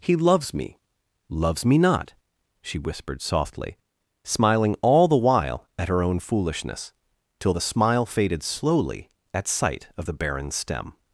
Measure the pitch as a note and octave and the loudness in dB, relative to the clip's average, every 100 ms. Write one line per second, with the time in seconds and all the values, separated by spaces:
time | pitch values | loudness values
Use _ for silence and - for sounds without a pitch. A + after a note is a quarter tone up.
0 | - F3 E3+ F#3 C#3 D2 A1+ _ _ _ | 2 2 4 2 0 -8 -8 _ _ _
1 | _ _ _ D#2 E2 D#2+ A#2+ D3 F#3 D3 | _ _ _ -2 -2 0 4 6 4 2
2 | - _ _ _ _ _ - D#2 C#2 - | -4 _ _ _ _ _ -10 -8 -6 -8
3 | - C#2 - E2+ C#2+ - - - _ _ | -10 -10 -2 -2 -2 -8 -12 -12 _ _
4 | _ _ - - G#2+ A2 G#2+ - A#2 D3 | _ _ -8 2 4 4 2 2 4 4
5 | F3 C#3+ A#2+ B2+ C#2 A#1+ _ - F2+ F2+ | 6 4 4 2 0 -6 _ -8 0 2
6 | F2+ F2+ - A2 E2+ D2+ B1+ - - _ | 2 0 -2 -2 -2 -4 -8 -10 -14 _
7 | _ _ _ _ G2+ F2 - A2+ A2 A#2+ | _ _ _ _ -2 0 -2 2 2 2
8 | A#2 - G2+ E2 - - D3 E3 D2+ G1+ | 0 0 0 -2 -6 -4 0 0 -2 -8
9 | - _ _ F#2 - - F2+ C2 - - | -14 _ _ -6 -4 -2 -2 -4 -12 -10
10 | E2+ D2+ D2+ C#2 C#2+ - - C2 C2+ _ | -8 -4 -4 -4 -6 -8 -6 -8 -8 _
11 | _ | _